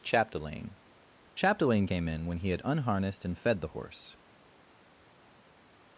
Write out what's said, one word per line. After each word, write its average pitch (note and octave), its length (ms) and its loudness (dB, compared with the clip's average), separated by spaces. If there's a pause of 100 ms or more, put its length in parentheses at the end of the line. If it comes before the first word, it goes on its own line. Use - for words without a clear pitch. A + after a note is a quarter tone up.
Chapdelaine F2 680 0 (640)
chapdelaine B2 520 4
came F2 240 0
in D#2+ 200 -2
when F2 100 -4
he F#2+ 120 -2
had F2 140 0
unharnessed G#2+ 600 0
and F2+ 140 -4
fed A2 240 0
the D#2 100 -6
horse. - 460 -12 (1800)